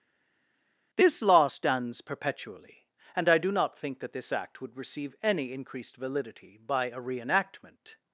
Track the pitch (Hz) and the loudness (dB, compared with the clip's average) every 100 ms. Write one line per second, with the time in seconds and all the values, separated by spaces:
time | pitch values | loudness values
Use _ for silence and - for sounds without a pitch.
0 | _ _ _ _ _ _ _ _ _ - | _ _ _ _ _ _ _ _ _ 4
1 | 359 - 208 175 143 - 156 127 123 117 | 4 6 6 8 6 2 0 0 -2 -8
2 | - 143 147 - 120 87 - - _ _ | -10 -4 -4 -4 -12 -16 -20 -20 _ _
3 | - - 170 165 180 202 147 - 147 131 | -8 -2 4 4 2 0 -2 -4 -10 -8
4 | 127 127 - 120 92 - 131 123 127 151 | -10 -8 -4 -6 -6 -12 -12 -10 -8 -6
5 | 143 - 214 185 127 131 131 131 117 - | -8 -4 -2 -2 -4 -8 -10 -8 -10 -8
6 | 131 139 117 - 92 104 113 135 123 123 | -6 -4 -6 -14 -20 -20 -4 -4 -2 -6
7 | 123 123 120 185 185 - 175 151 - - | -8 -8 0 0 0 -14 -20 _ -20 -20
8 | _ | _